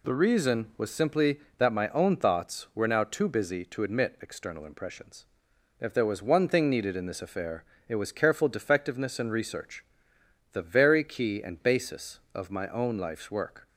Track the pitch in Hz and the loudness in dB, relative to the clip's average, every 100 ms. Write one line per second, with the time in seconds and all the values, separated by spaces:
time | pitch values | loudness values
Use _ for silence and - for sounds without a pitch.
0 | - 131 202 240 135 113 110 - 110 - | -2 2 4 4 2 0 -2 -6 -6 0
1 | 156 156 147 143 - _ 123 107 107 147 | 0 4 2 0 -10 _ 2 2 0 2
2 | 190 175 107 87 87 - - - 113 113 | 2 4 4 2 -2 -12 -10 -2 2 2
3 | 107 - 202 120 87 90 87 - 101 117 | 0 -2 0 0 -2 -6 -8 -4 -2 0
4 | 123 - - - 92 80 76 76 92 - | -2 -4 -18 -12 -10 -10 -14 -12 -12 -12
5 | - - _ _ _ _ _ _ 113 - | -18 -20 _ _ _ _ _ _ -4 0
6 | 110 98 107 170 175 175 147 123 98 92 | 0 0 2 2 4 2 2 0 -2 -4
7 | 90 87 90 101 85 80 _ _ - 110 | -6 -8 -8 -6 -6 -8 _ _ -6 -4
8 | 101 - 156 151 151 113 - 143 147 123 | -4 2 2 4 -2 -2 2 2 2 -6
9 | 131 - 117 110 107 78 - - _ _ | -6 -4 -4 -2 -4 -8 -10 -18 _ _
10 | _ _ _ _ _ 98 85 123 143 156 | _ _ _ _ _ -8 2 4 6 4
11 | 147 - 113 101 - 85 123 127 - - | 0 -4 -2 -2 -8 -2 2 2 -2 -12
12 | - - _ 98 90 98 95 113 123 107 | -14 -18 _ -10 -6 -6 -4 -2 -2 -2
13 | 85 78 - 104 87 - _ | -6 -8 -8 -6 -6 -10 _